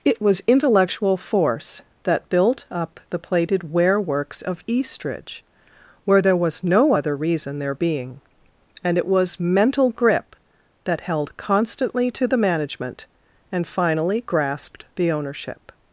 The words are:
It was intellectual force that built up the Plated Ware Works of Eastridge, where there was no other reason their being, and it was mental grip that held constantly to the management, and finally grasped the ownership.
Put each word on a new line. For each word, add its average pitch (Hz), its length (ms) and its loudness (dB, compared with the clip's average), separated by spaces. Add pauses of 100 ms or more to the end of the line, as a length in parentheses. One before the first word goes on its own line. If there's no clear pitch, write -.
It 277 160 2
was 202 280 2
intellectual 214 680 2
force 170 680 -2 (200)
that - 260 -2
built 190 420 2
up 170 280 -8 (120)
the 175 80 -4
Plated 175 520 -2
Ware 180 300 2
Works 143 400 -4
of 180 240 -6
Eastridge, - 800 -6 (600)
where 196 160 6
there 185 140 4
was 170 280 -2
no 214 300 4
other 147 260 0
reason 147 420 -4
their 139 160 -4
being, 139 460 -4 (600)
and 175 140 2
it 175 100 0
was 185 320 0
mental 208 500 2
grip 220 480 0 (480)
that 170 160 -2
held 151 340 -4
constantly 233 760 0
to 247 160 -2
the 254 100 0
management, 156 680 -2 (440)
and 175 160 -2
finally 175 540 0
grasped 147 640 -4 (100)
the 170 160 0
ownership. - 600 -8 (220)